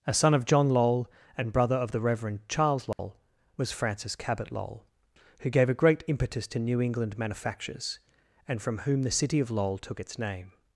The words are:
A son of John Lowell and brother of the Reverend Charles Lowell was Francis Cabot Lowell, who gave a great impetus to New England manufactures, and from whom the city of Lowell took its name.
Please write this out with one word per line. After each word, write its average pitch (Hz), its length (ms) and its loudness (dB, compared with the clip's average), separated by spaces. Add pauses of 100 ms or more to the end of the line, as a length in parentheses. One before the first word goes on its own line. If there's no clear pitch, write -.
A 135 80 -2
son 156 180 4
of 131 120 2
John 143 220 6
Lowell 120 400 4 (300)
and 113 160 -4
brother 123 220 4
of 123 160 -2
the 113 100 -2
Reverend 113 380 -2 (100)
Charles 147 400 0
Lowell 95 260 -6 (400)
was 131 160 -2
Francis - 440 -4
Cabot 110 360 -4
Lowell, 107 340 -8 (560)
who 135 80 -2
gave 127 200 6
a 127 60 2
great 160 320 4
impetus 127 400 -2
to - 120 -4
New 120 220 2
England 117 360 -2
manufactures, - 840 -6 (480)
and 117 140 -2
from 113 180 -2
whom 139 240 2
the 123 80 0
city 147 280 2
of 120 120 0
Lowell 98 260 0
took - 220 -8
its - 180 -10
name. 95 360 -6 (220)